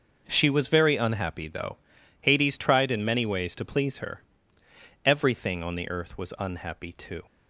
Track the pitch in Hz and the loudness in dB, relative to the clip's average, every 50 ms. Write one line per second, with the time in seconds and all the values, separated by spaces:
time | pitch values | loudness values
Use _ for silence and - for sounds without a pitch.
0 | _ _ _ _ _ - - - - 147 135 147 131 - 160 156 160 151 143 107 | _ _ _ _ _ -2 0 2 2 4 4 2 0 4 4 4 6 4 4 2
1 | 117 113 113 98 92 82 - - 78 78 76 - - - - _ _ _ _ - | 2 0 0 0 -2 -4 -4 -8 -10 -8 -8 -6 -8 -8 -8 _ _ _ _ -20
2 | - _ _ _ - 139 139 139 143 143 - - - - 135 131 135 127 123 107 | -20 _ _ _ 2 2 2 4 2 -2 -2 -2 2 4 4 4 4 2 0 -2
3 | 104 113 117 120 117 107 101 92 90 90 - - - - - 143 139 139 - - | 0 0 0 0 0 -2 -2 -2 -2 -4 -6 -8 -10 -2 -2 -2 -2 -2 -4 -6
4 | - - - - _ _ _ _ _ _ _ _ _ _ _ - - - _ _ | -10 -10 -10 -14 _ _ _ _ _ _ _ _ _ _ _ -20 -20 -20 _ _
5 | _ 135 147 147 - 135 117 - - 104 90 87 85 85 87 85 87 - 90 87 | _ 2 4 4 4 2 2 0 -2 -4 -4 -4 -4 -4 -4 -4 -6 -6 -6 -6
6 | 85 - - - 92 - - - 101 95 90 87 - 85 78 _ - 87 - - | -6 -8 -8 -10 -10 -10 -6 -6 -4 -4 -4 -6 -8 -10 -10 _ -12 -14 -14 -16
7 | - - 92 80 - _ _ _ _ | -12 -10 -10 -10 -10 _ _ _ _